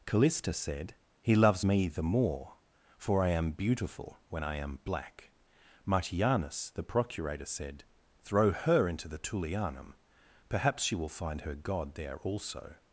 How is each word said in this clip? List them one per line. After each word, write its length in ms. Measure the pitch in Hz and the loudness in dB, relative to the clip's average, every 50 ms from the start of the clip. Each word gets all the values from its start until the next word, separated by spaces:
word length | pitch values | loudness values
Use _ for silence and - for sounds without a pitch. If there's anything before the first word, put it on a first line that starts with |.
| _ | _
"CALLISTA 480 | - - 104 127 160 160 - - - 82 | 2 4 6 6 4 4 0 -4 -4 -4
said: 420 | - - - 71 71 82 - - _ _ _ _ _ | -4 -6 -6 -6 -6 -8 -10 -12 _ _ _ _ _
He 140 | _ 117 110 | _ 4 6
loves 300 | 107 110 107 98 90 | 8 8 8 6 6
me 260 | - 98 101 98 95 85 | 2 4 4 4 2 2
the 160 | 78 - 80 | -2 -2 -2
more, 500 | 82 98 127 127 90 71 67 67 - - _ _ _ _ _ _ _ _ | 0 2 2 2 2 0 -4 -8 -14 -20 _ _ _ _ _ _ _ _
for 260 | _ - - 101 95 | _ -2 2 2 4
I 60 | 92 90 | 4 4
am 220 | 85 82 82 80 | 4 2 2 0
beautiful 680 | 78 - 95 110 127 117 92 82 - - - - - - _ _ | -2 -2 0 0 0 0 -2 -6 -6 -10 -14 -14 -16 -20 _ _
when 160 | - 80 76 | -8 -6 -4
I 100 | 76 76 | -4 -4
am 240 | 73 73 71 69 69 _ | -4 -6 -6 -8 -8 _
black. 480 | 98 92 73 67 - _ - - - _ _ _ _ _ _ _ - - _ _ | -4 -4 -4 -6 -10 _ -20 -20 -20 _ _ _ _ _ _ _ -20 -20 _ _
"MARTIANUS, 880 | 98 98 92 85 - 90 85 104 123 135 104 78 69 - - - - _ | 0 0 0 0 -2 0 2 2 4 4 2 0 -4 -8 -10 -12 -10 _
the 100 | - 85 | -10 -10
procurator, 600 | - - 120 117 - - - 80 76 73 71 71 | 0 0 0 0 0 -4 -6 -4 -4 -6 -6 -8
said: 380 | - - - 76 71 71 71 - _ _ _ _ _ _ _ | -10 -8 -8 -8 -10 -10 -14 -20 _ _ _ _ _ _ _
Throw 320 | _ - 101 101 110 104 | _ 2 4 6 6 6
her 340 | 90 - - 156 170 151 101 | 4 2 2 4 4 4 4
into 220 | 87 82 76 - 80 | 2 0 -4 -8 -10
the 100 | 78 80 | -10 -8
Tullianum; 760 | - - 110 101 85 78 87 107 104 82 69 65 65 - - _ _ _ _ _ _ _ _ _ _ _ | -8 -4 -4 -4 -2 -2 -2 -2 -4 -4 -6 -8 -14 -16 -20 _ _ _ _ _ _ _ _ _ _ _
perhaps 360 | 110 95 117 143 135 - - | -4 0 0 0 0 0 -2
she 100 | - 113 | -2 -2
will 140 | 87 80 78 | -2 -4 -6
find 320 | - - 90 80 76 73 | -6 -6 -6 -4 -4 -4
her 160 | - 80 71 | -6 -8 -8
god 380 | 71 73 - 98 90 76 71 71 | -6 -6 -4 -4 -4 -4 -6 -8
there 220 | 80 78 69 67 - | -10 -8 -8 -8 -6
also. 580 | - 92 101 104 - - - 67 - - 80 - _ _ | -6 -4 -4 -4 -6 -8 -10 -12 -14 -16 -20 -20 _ _